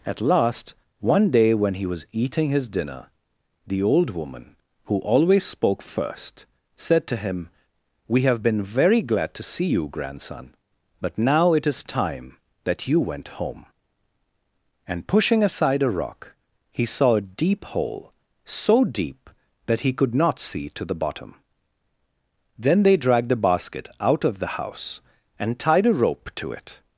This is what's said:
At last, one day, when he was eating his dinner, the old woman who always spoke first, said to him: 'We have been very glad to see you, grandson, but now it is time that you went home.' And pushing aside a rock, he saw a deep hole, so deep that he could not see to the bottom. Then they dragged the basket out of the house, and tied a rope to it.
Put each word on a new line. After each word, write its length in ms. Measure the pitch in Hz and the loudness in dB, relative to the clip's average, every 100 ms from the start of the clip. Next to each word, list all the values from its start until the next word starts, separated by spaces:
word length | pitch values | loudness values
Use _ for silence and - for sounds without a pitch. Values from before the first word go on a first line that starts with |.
At 160 | - 92 | -6 -2
last, 520 | 113 175 117 - - - _ _ | 2 4 2 -2 -10 -18 _ _
one 300 | 107 170 208 | 0 2 4
day, 240 | 123 113 | 6 4
when 220 | 110 101 | 4 0
he 100 | 95 | -2
was 200 | 95 87 - | -4 -6 -6
eating 380 | 110 131 160 151 | -4 -2 -2 0
his 200 | 143 120 | -2 -2
dinner, 380 | 95 73 65 - _ _ _ _ _ - | -4 -4 -10 -16 _ _ _ _ _ -6
the 160 | 95 | 0
old 260 | 101 151 156 | 2 2 0
woman 460 | 87 73 62 - _ _ _ | -4 -8 -12 -18 _ _ _
who 120 | - 101 | -2 -2
always 460 | - 120 170 196 | 2 2 4 4
spoke 360 | - - 107 98 | 2 0 0 0
first, 640 | - - 62 - - - - _ _ | -4 -6 -6 -8 -16 -18 -20 _ _
said 300 | - - 165 - | -10 0 0 0
to 80 | |
him: 340 | 117 101 92 82 _ _ _ _ _ - | -4 -4 -6 -8 _ _ _ _ _ -2
'We 160 | 123 | 2
have 220 | 131 117 | 2 2
been 200 | 113 107 | 2 0
very 400 | 98 117 170 233 | -2 2 4 2
glad 320 | 131 104 80 | 2 -2 -2
to 80 | - | -6
see 240 | - - 180 | -8 -4 0
you, 220 | 104 76 | 0 -2
grandson, 680 | 71 69 69 - 64 65 _ _ _ _ _ | -6 -8 -10 -12 -12 -14 _ _ _ _ _
but 180 | 90 - | -6 0
now 340 | 120 151 175 | 2 4 4
it 140 | 156 147 | 2 0
is 160 | 135 | -4
time 560 | - 135 90 67 65 - _ _ | -6 -4 -4 -6 -14 -20 _ _
that 220 | - 87 - | -4 -4 0
you 140 | 160 | 0
went 280 | 101 71 - | 0 -6 -10
home.' 380 | - 78 60 - _ _ _ _ _ _ _ _ _ _ _ - | -8 -8 -8 -18 _ _ _ _ _ _ _ _ _ _ _ -8
And 200 | 87 - | -8 0
pushing 360 | 208 - 226 | 2 2 2
aside 400 | 208 - 147 139 | 2 0 0 2
a 80 | 135 | 0
rock, 440 | 90 62 - - _ _ _ _ | 0 -4 -10 -20 _ _ _ _
he 140 | - 117 | -4 -2
saw 300 | - 131 110 | 2 4 4
a 40 | |
deep 440 | 98 92 185 196 | -2 -4 -2 -2
hole, 480 | - 95 64 52 - _ _ _ | -4 -4 -4 -6 -14 _ _ _
so 400 | - - - 233 | -4 0 4 4
deep 440 | 214 120 76 - - _ _ _ - | 4 0 -4 -6 -20 _ _ _ -2
that 140 | 113 | 0
he 120 | 135 | 0
could 220 | 131 131 | 0 0
not 240 | 120 165 - | 2 0 0
see 300 | - 78 71 | -4 -4 -8
to 140 | - | -8
the 100 | 87 | -6
bottom. 400 | 85 76 - 53 - _ _ _ _ _ _ _ _ _ _ _ - | -4 -4 -6 -16 -20 _ _ _ _ _ _ _ _ _ _ _ -2
Then 260 | 120 156 | 2 4
they 120 | 196 190 | 6 4
dragged 320 | 127 120 120 | 4 2 2
the 80 | 123 | 2
basket 520 | 101 87 - 67 - - | 2 2 -2 -10 -14 -4
out 240 | 104 151 | 0 2
of 140 | 147 95 | 0 -2
the 160 | 87 - | -6 -6
house, 420 | - - - - _ _ _ _ | -8 -10 -10 -12 _ _ _ _
and 200 | 107 120 | -6 -2
tied 280 | 156 165 226 | 2 4 4
a 60 | |
rope 380 | 170 101 71 - - | 2 0 0 -10 -10
to 160 | 67 | -8
it. 280 | 55 - - _ | -10 -14 -20 _